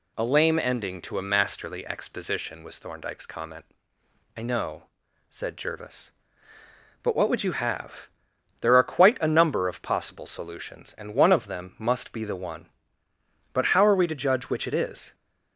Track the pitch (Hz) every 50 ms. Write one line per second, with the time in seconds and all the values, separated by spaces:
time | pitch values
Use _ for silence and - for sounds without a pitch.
0 | _ _ _ - 113 120 135 147 160 160 160 156 - 127 127 120 104 95 92 90
1 | - - 107 98 95 98 101 101 101 98 - - - 82 87 90 - - 92 -
2 | - - - 90 87 - 101 92 - - 82 82 80 82 - - - 90 82 82
3 | 80 80 80 - - - - 82 80 80 80 82 - _ _ _ _ _ _ _
4 | _ _ _ _ _ _ _ 113 113 120 123 113 92 78 78 80 - _ _ _
5 | _ _ _ _ _ _ - - 104 87 85 - - 87 85 82 87 87 - -
6 | - - _ _ _ _ _ _ _ - - - - - - - _ _ _ _
7 | - 123 - - 196 214 262 - - 190 143 - 123 120 101 - - - - -
8 | - _ _ _ _ _ _ _ _ _ _ _ - 117 127 127 123 - - -
9 | 180 214 254 - 175 156 156 160 170 160 117 98 92 92 - - - - 107 95
10 | - - 92 85 78 - - - 85 82 85 85 - - - 82 82 - - -
11 | 104 104 107 123 156 190 190 131 - 104 95 90 90 92 _ - 107 117 123 -
12 | - - - 117 110 101 98 92 92 85 82 82 87 _ _ _ _ _ _ _
13 | _ _ _ _ _ _ _ _ _ _ _ 127 123 - - 180 208 214 202 185
14 | 180 160 156 135 135 135 131 127 123 - 127 - - 127 131 165 147 - - -
15 | - - _ _ _ _ _ _ _ _ _